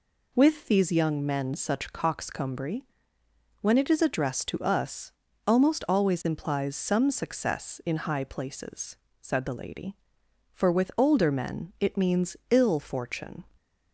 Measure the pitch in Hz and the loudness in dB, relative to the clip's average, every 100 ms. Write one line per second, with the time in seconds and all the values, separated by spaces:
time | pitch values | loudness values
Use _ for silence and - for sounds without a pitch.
0 | _ _ _ - 294 302 - 196 175 165 | _ _ _ 4 4 4 2 2 4 2
1 | 160 147 143 139 131 143 - 139 - - | 2 0 0 -2 -2 -4 -4 -4 -6 -2
2 | 165 151 - - 135 127 139 233 _ _ | -2 -2 -10 -6 -6 -4 -6 -8 _ _
3 | _ _ _ _ _ _ 202 240 277 311 | _ _ _ _ _ _ 2 2 4 2
4 | 320 - 139 - - - - 170 131 - | 2 2 -2 -2 -6 -4 0 0 -2 -10
5 | - _ _ _ - 240 285 311 - 190 | -16 _ _ _ 2 4 4 2 0 2
6 | 202 185 165 156 - 143 139 143 - 208 | 2 0 0 -2 -2 -2 -4 -6 -2 2
7 | 277 - - - - - - - - 160 | 2 0 -8 -6 -4 -4 -8 -8 -4 -4
8 | - 143 135 - 135 - - - - - | -2 -4 -4 -8 -10 -10 -14 -12 -14 -14
9 | _ _ - 131 131 120 95 - 190 - | _ _ -4 -4 -2 -8 -10 -10 -10 -12
10 | _ _ _ _ _ _ 185 175 185 - | _ _ _ _ _ _ 2 2 0 2
11 | 277 285 160 135 127 - 165 _ 196 - | 4 4 4 2 -4 -8 -10 _ -2 2
12 | 180 180 175 - _ 247 240 151 - 135 | 2 2 0 -6 _ 4 4 0 -2 -6
13 | 123 - - - - _ _ _ _ | -6 -10 -10 -14 -16 _ _ _ _